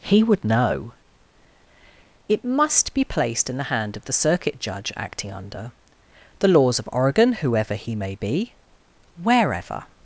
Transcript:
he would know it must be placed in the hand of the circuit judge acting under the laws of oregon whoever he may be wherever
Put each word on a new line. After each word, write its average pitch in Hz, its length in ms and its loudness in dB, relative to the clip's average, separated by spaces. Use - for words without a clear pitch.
he 214 220 4
would 220 200 2
know 113 500 0
it 214 160 2
must 277 500 0
be 269 100 0
placed 117 460 -2
in 127 80 -4
the 139 60 -4
hand 110 320 -4
of 104 100 -14
the - 80 -6
circuit - 460 0
judge 98 380 -8
acting 98 340 -10
under 98 400 -12
the 196 80 4
laws 135 320 6
of - 120 -10
oregon 143 420 4
whoever 113 420 -2
he 113 200 -8
may 98 200 -6
be 135 360 -2
wherever 170 600 0